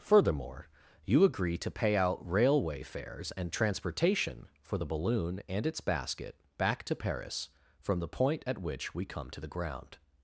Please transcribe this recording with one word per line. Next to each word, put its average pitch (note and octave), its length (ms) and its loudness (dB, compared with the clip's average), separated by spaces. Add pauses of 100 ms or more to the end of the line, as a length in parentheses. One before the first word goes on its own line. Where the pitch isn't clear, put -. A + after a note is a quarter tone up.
Furthermore, D2+ 640 4 (380)
you C3 180 6
agree F#2 360 2
to - 100 -4
pay G#2+ 260 2
out F#2 320 2
railway G2 540 2
fares - 520 -8
and F2 180 -4
transportation G2+ 960 0 (120)
for - 200 -4
the E2+ 80 -2
balloon F2 640 0
and G2 160 -2
its D#3+ 160 -2
basket C2 540 -4 (240)
back G2+ 240 0
to - 120 -4
Paris - 540 -4 (320)
from F2+ 180 0
the E2+ 80 -2
point C#3+ 380 0
at B2 160 -4
which D2+ 320 -6
we G#2+ 120 -4
come C2+ 260 -8
to - 100 -10
the D#2 80 -8
ground." D#2 500 -6 (260)